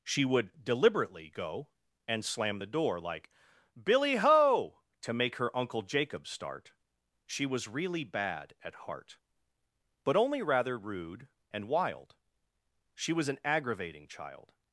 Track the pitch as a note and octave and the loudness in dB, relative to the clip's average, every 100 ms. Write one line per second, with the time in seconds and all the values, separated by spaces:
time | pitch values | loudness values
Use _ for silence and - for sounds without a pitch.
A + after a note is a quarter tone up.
0 | - - C3 B2+ G2+ - A#2 B2 A3 G3+ | 0 2 4 4 2 -8 -2 4 4 2
1 | A2 F2+ D#2+ - E2+ F#2+ D3 _ _ _ | -6 -8 -12 -8 -6 -6 -10 _ _ _
2 | - A2+ G#2 - G#2+ G2+ G2 D#3 C#3+ F2 | -4 -4 -4 -2 -2 -2 -4 0 0 -2
3 | E2+ D#2+ - _ _ _ _ - A2+ B3+ | -6 -8 -12 _ _ _ _ -6 2 4
4 | C#4+ B3 A#3 G#3 A#3 A3 F2 _ _ _ | 4 4 6 8 6 4 0 _ _ _
5 | - A#2 B2 - A#2+ B2+ B2 A2+ F#2+ C#3+ | -6 0 0 0 -2 0 -2 -4 0 0
6 | D3 D#2 C#2+ - D#2 C2+ - _ _ _ | 0 -6 -10 -8 -8 -10 -14 _ _ _
7 | _ _ - - C#3 B2+ A2 B2+ F3+ E3+ | _ _ -12 -4 -2 -2 -4 -6 -4 -4
8 | A#2+ G#2 G2+ D#2+ C#2+ - E2+ - - C#2+ | -4 -2 -2 -4 -10 -12 -12 -12 -10 -10
9 | - - _ _ _ _ _ _ _ _ | -12 -20 _ _ _ _ _ _ _ _
10 | - E3 C4 C#4+ E3+ B2+ B2 B2 G2+ G2 | 2 4 4 2 2 4 2 -2 -4 -6
11 | E2 G2+ C3+ _ _ G#2 G2+ D#3 D#3+ C2+ | -6 -10 -16 _ _ -8 -2 0 0 -4
12 | - _ _ _ _ _ _ _ _ - | -14 _ _ _ _ _ _ _ _ -8
13 | - E3 C#3+ C3 C#3+ D#3 B2 G2+ F2 D2 | -2 0 0 -2 0 0 0 -4 -6 -10
14 | D2+ - D2 C2+ - _ _ | -16 -12 -12 -12 -20 _ _